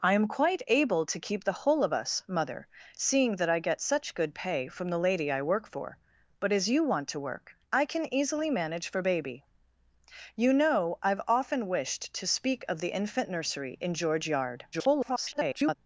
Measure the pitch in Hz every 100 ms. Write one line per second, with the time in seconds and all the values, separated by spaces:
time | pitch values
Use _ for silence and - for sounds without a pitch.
0 | 180 202 214 - 311 370 - 254 285 175
1 | 156 180 - 196 196 190 277 302 190 131
2 | 117 - - 180 151 - - - - -
3 | - 269 247 190 165 170 165 156 - 285
4 | - - 156 - 185 151 131 - 180 170
5 | 185 185 143 135 143 208 208 143 - -
6 | _ _ _ _ 196 202 185 277 302 160
7 | 139 151 139 - - - _ 254 294 330
8 | 311 262 277 302 311 226 160 170 - 190
9 | 185 175 139 120 _ _ _ _ _ _
10 | - - - - 247 269 311 247 170 -
11 | 196 196 - 233 277 269 196 175 127 -
12 | - - 180 - 262 262 - 160 170 190
13 | 208 254 226 175 156 139 135 - 180 160
14 | 165 160 160 143 127 123 - 165 262 294
15 | 254 247 - - 156 - 294 147